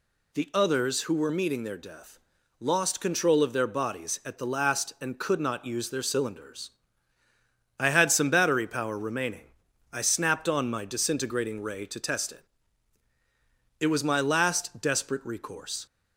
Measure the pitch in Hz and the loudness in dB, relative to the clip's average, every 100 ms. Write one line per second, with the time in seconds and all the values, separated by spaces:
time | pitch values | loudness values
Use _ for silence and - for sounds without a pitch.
0 | _ _ _ - 147 196 202 139 127 131 | _ _ _ -6 0 2 4 4 2 -2
1 | - 160 156 165 180 131 113 95 92 80 | 0 0 2 0 0 -2 -4 -8 -12 -18
2 | - - _ _ _ _ 120 180 185 - | -20 -20 _ _ _ _ 0 2 0 -2
3 | 185 165 175 151 139 127 123 135 127 92 | -2 2 4 6 4 2 0 0 -2 -4
4 | 82 - 135 - 123 135 143 135 - - | -8 -8 -8 -8 -4 0 2 2 -4 -8
5 | 131 127 - 185 143 120 123 117 117 131 | -10 -8 -2 0 0 -2 -4 -4 -4 -4
6 | 123 135 131 92 69 - - _ _ _ | 0 0 0 -6 -16 -16 -16 _ _ _
7 | _ _ _ _ _ _ _ - 135 156 | _ _ _ _ _ _ _ 0 4 6
8 | 165 - 143 165 180 131 110 127 110 107 | 6 4 4 4 4 2 0 -4 -4 -4
9 | 110 120 127 92 - _ _ _ _ 127 | -4 -4 -4 -6 -18 _ _ _ _ -4
10 | - - 165 156 165 151 123 113 101 117 | 0 2 2 2 2 0 0 -4 -6 -2
11 | - 147 127 120 113 107 107 98 104 113 | 0 0 0 -2 -2 -4 -6 -8 -8 -8
12 | - 127 - - _ _ _ _ _ _ | -4 -4 -4 -10 _ _ _ _ _ _
13 | _ _ _ _ _ _ _ _ 156 151 | _ _ _ _ _ _ _ _ 0 2
14 | 147 143 139 160 175 165 - 113 147 135 | 2 2 2 4 4 0 -6 -4 -2 -2
15 | - 135 120 113 - 87 - - - _ | -2 -6 -4 -8 -8 -12 -10 -10 -12 _
16 | _ | _